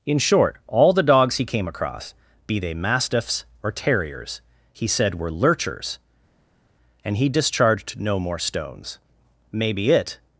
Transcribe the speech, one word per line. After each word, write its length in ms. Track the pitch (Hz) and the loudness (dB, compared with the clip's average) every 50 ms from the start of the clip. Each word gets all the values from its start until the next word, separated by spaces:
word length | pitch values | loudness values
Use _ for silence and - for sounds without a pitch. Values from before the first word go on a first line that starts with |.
| _ | _
In 120 | - 147 | 0 0
short, 400 | 143 - - 202 180 110 - - - _ | 0 2 4 4 4 4 4 2 -8 _
all 260 | - - 113 143 175 185 | -2 4 6 6 6 6
the 100 | 190 165 | 4 4
dogs 340 | 139 139 131 131 127 - | 6 6 6 4 2 0
he 80 | - 127 | -4 -4
came 220 | - - 110 95 | -2 -2 -4 -4
across, 480 | 85 78 - - 67 - - - - - _ _ _ _ _ _ | -4 -4 -6 -6 -6 -6 -10 -14 -16 -20 _ _ _ _ _ _
be 120 | - 110 104 | -6 -4 -4
they 140 | 90 85 80 | -4 -4 -6
mastiffs 720 | 82 90 104 120 127 - - - 117 - - - - - _ _ _ | -4 -2 -2 0 -2 -2 -2 -2 -2 -2 -2 -8 -8 -8 _ _ _
or 100 | - 110 | -6 -6
terriers, 720 | - - - 147 131 101 82 73 69 62 58 - - - _ _ _ _ _ _ _ | -6 -2 0 0 2 2 0 -4 -8 -12 -12 -12 -12 -14 _ _ _ _ _ _ _
he 140 | - 117 | -6 -2
said 280 | 107 - - 113 101 87 | -2 0 2 2 0 0
were 160 | 85 82 82 | -2 -6 -6
lurchers; 680 | 80 82 113 156 165 - - - 62 - - - - _ _ _ _ _ _ _ _ _ _ _ _ _ _ _ _ _ _ _ _ _ _ | -2 0 2 2 2 2 -2 -8 -8 -8 -10 -10 -12 _ _ _ _ _ _ _ _ _ _ _ _ _ _ _ _ _ _ _ _ _ _
and 140 | 98 104 | -4 0
he 100 | 104 135 | 0 0
discharged 720 | 143 131 156 143 - - - 127 113 110 101 - - - 104 | 2 2 0 0 0 2 4 4 4 4 2 -2 -12 -8 -4
no 180 | 104 104 101 | -2 -2 0
more 200 | 95 90 87 87 | 0 -2 -2 -4
stones. 600 | 85 - - - 87 76 69 58 50 - - - _ _ _ _ _ _ _ _ _ _ _ | -4 -4 -4 -4 -6 -8 -8 -12 -14 -14 -16 -16 _ _ _ _ _ _ _ _ _ _ _
Maybe 400 | - 110 110 110 104 98 98 123 | -4 -2 -2 -2 -2 0 2 4
it 260 | 170 135 90 - - _ _ _ _ | 4 4 2 -2 -12 _ _ _ _